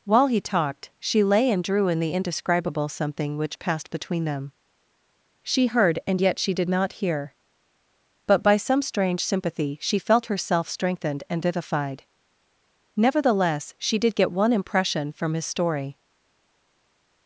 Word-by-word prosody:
While 230 +6 +5
he 230 -6 +1
talked, 150 -9 -2
she 215 -2 +2
lay 210 +6 +4
and 185 -4 0
drew 195 +1 +1
in 170 -2 +1
the 165 -1 -1
indescribable 175 -4 -1
something 150 -1 -4
which 155 0 -4
passed 160 -3 -4
between 165 +1 -4
them. 140 -2 -5 0.9
She 255 -2 +2
heard 215 -9 +3
and 190 -1 +1
yet 190 -1 +2
she 190 - 0
did 180 -1 -1
not 185 +1 0
hear. 150 -8 -4 0.9
But 200 -3 +5
by 205 0 +6
some 260 +6 +1
strange 190 -9 -1
sympathy 165 -7 -2
she 205 - 0
felt 225 +5 +3
herself 180 -6 -1
strengthened 170 -6 -3
and 170 -1 -3
vivified. 155 -6 -3 0.9
Nevertheless 215 - +2
she 220 - 0
did 230 -2 +2
get 190 -3 +3
one 205 +6 +3
impression 185 -7 0
from 160 +1 -4
his 160 -1 -3
story. 145 -6 -3
180 Hz, 150 wpm, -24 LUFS, 155-205 Hz, 0.9 s, by